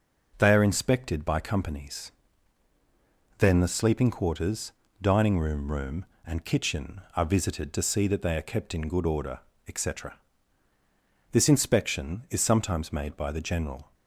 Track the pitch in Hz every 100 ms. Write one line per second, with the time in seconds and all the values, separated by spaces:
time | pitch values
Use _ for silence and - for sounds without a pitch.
0 | _ _ _ - 104 104 104 90 - 127
1 | - 80 78 78 - 101 85 71 71 -
2 | - _ _ _ _ _ _ _ _ _
3 | _ _ _ _ 101 90 87 - 113 113
4 | 123 - 92 78 85 110 - _ _ _
5 | 98 101 107 92 78 76 71 73 67 78
6 | - _ - 82 - 143 - 76 - 92
7 | - - 82 95 87 - 73 - - 107
8 | 101 98 87 80 - 113 - 82 78 90
9 | 85 76 67 64 _ _ - - - -
10 | - - _ _ _ _ _ _ _ _
11 | _ _ _ 117 - 139 - 113 - -
12 | 69 95 - - - 110 - 82 78 76
13 | 73 - 73 78 80 85 78 65 - _